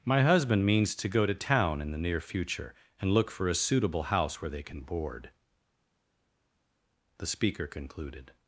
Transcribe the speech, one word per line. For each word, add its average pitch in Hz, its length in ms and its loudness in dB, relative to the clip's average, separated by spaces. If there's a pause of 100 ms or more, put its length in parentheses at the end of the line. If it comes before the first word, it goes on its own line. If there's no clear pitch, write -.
"My 131 200 4
husband 135 420 4
means 104 300 4
to - 140 -6
go 107 180 4
to 101 80 0
town 92 440 2
in 73 120 -4
the 76 60 -4
near 85 220 -2
future - 540 -6 (260)
and 95 140 0
look 110 160 4
for - 180 -4
a 87 80 2
suitable 92 480 0
house 82 380 -2
where 80 100 -6
they 73 120 -8
can 76 180 -12
board," 71 480 -8 (1900)
the 85 100 -8
speaker 92 400 -2
concluded. 69 640 -12 (160)